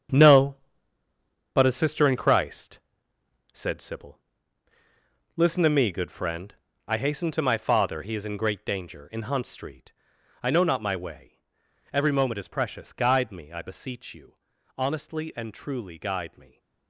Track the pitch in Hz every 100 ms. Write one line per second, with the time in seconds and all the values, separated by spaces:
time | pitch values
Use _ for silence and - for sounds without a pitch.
0 | - 131 151 139 139 - _ _ _ _
1 | _ _ _ _ _ - 131 - 156 -
2 | 143 131 - 113 76 - - - _ _
3 | _ _ _ _ _ - 98 82 - -
4 | 71 - _ _ _ _ _ _ _ _
5 | _ _ _ - 170 175 160 147 113 92
6 | 87 - 87 82 98 - _ _ - 110
7 | 139 151 170 151 139 113 - 117 95 80
8 | 90 110 104 104 110 104 - 98 87 73
9 | 73 113 113 135 113 - 80 65 - _
10 | _ _ _ _ 123 156 180 127 104 95
11 | 87 73 67 _ _ _ _ _ _ 143
12 | 147 139 131 101 - - 120 - - -
13 | 123 131 120 92 76 85 85 - 123 123
14 | - 80 69 _ _ _ _ - 131 151
15 | - 160 160 - 113 - - 131 98 82
16 | 101 95 85 - - _ _ _